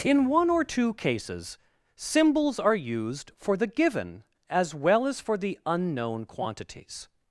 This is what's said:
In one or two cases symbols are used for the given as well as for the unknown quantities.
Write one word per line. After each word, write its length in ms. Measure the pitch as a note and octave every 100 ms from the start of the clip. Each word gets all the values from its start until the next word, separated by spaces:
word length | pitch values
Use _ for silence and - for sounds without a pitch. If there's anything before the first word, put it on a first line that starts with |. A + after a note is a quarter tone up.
In 220 | B3+ C#4+
one 240 | B3+ D#4 F4
or 140 | E4+
two 320 | D4+ - A#3
cases 640 | G#3+ D#3 A2+ - F2 E2+ - _ _ _
symbols 640 | _ - D4+ D#4 D4 D4 A#3+
are 160 | G3+
used 560 | G#3+ B2 A#2 A2 C#3 - _
for 180 | -
the 120 | G3 A3
given 560 | - D#4+ G3 F2 F2+ _ _ _
as 240 | E3+ E3+
well 320 | D3+ D3+ A3
as 160 | C4+ C4+
for 160 | - G#3+
the 220 | G3 -
unknown 600 | - E3+ F3+ C3 A#2 A2+
quantities. 840 | A2 - F#3 G#2+ - - - - - _ _